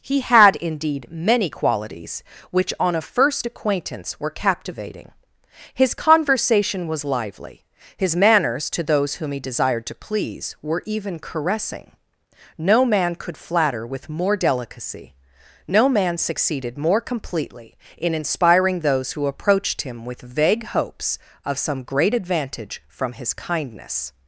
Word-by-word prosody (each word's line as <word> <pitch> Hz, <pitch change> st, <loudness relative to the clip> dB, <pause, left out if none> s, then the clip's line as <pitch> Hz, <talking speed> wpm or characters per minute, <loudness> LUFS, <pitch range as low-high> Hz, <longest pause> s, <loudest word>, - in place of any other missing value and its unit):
He 275 Hz, 0 st, -1 dB
had 225 Hz, -5 st, +9 dB
indeed 155 Hz, -5 st, -4 dB
many 190 Hz, +5 st, +1 dB
qualities 105 Hz, -, -3 dB, 0.3 s
which, 185 Hz, +1 st, +1 dB
on 180 Hz, -2 st, +2 dB
a 165 Hz, -, -1 dB
first 265 Hz, -, +2 dB
acquaintance, 205 Hz, -5 st, -4 dB
were -, -, -4 dB
captivating. -, -, -4 dB, 0.6 s
His 260 Hz, -2 st, +3 dB
conversation 245 Hz, -, +4 dB
was 160 Hz, -2 st, -3 dB
lively; 125 Hz, -8 st, -6 dB, 0.3 s
his 185 Hz, -3 st, 0 dB
manners, 195 Hz, -, +4 dB
to 170 Hz, -, -2 dB
those 145 Hz, -2 st, +1 dB
whom 150 Hz, -3 st, -5 dB
he 140 Hz, -, -5 dB
desired 125 Hz, -2 st, -1 dB
to -, -, -9 dB
please, 215 Hz, -1 st, -4 dB
were 160 Hz, +3 st, -2 dB
even 205 Hz, -5 st, -5 dB
caressing. 175 Hz, +8 st, -4 dB, 0.7 s
No 210 Hz, +10 st, +4 dB
man 185 Hz, -7 st, +1 dB
could 175 Hz, -3 st, -9 dB
flatter 150 Hz, -10 st, -1 dB
with 135 Hz, +5 st, -9 dB
more 180 Hz, +7 st, 0 dB
delicacy. 125 Hz, -, -3 dB, 0.5 s
No 215 Hz, +8 st, +5 dB
man 190 Hz, -9 st, +1 dB
succeeded 135 Hz, -6 st, -1 dB
more 175 Hz, +9 st, +2 dB
completely 165 Hz, -, -6 dB, 0.2 s
in 170 Hz, -1 st, -1 dB
inspiring 175 Hz, +4 st, +3 dB
those 135 Hz, -5 st, 0 dB
who 145 Hz, -1 st, -2 dB
approached 195 Hz, +8 st, +1 dB
him 120 Hz, -4 st, -9 dB
with 125 Hz, 0 st, -9 dB
vague 150 Hz, -, +1 dB
hopes -, -, -2 dB, 0.3 s
of 140 Hz, -1 st, -3 dB
some 135 Hz, -3 st, -2 dB
great 145 Hz, -, +1 dB
advantage 155 Hz, -, -4 dB
from 130 Hz, -2 st, -5 dB
his 120 Hz, 0 st, -3 dB
kindness. 150 Hz, -, -5 dB
165 Hz, 140 wpm, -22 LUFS, 135-205 Hz, 0.7 s, had